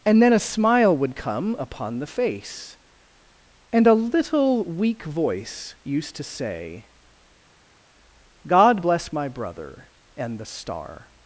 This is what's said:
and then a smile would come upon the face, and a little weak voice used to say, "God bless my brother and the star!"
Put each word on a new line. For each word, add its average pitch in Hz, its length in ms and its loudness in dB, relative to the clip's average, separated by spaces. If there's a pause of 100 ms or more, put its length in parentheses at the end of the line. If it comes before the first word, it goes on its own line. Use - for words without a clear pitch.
and 214 160 8
then 240 120 8
a 220 60 4
smile 220 560 4
would 131 200 -2
come 147 440 -4
upon 120 400 -8
the 143 80 -8
face, - 720 -6 (920)
and 226 160 6
a 226 60 8
little 254 680 2
weak 208 400 -4
voice 131 800 -4
used 139 320 -6
to 147 80 -12
say, 87 640 -10 (1600)
"God 190 380 6
bless 170 320 0
my 147 160 -4
brother 87 580 -12 (260)
and 117 240 -8
the 107 80 -12
star!" 78 600 -12 (180)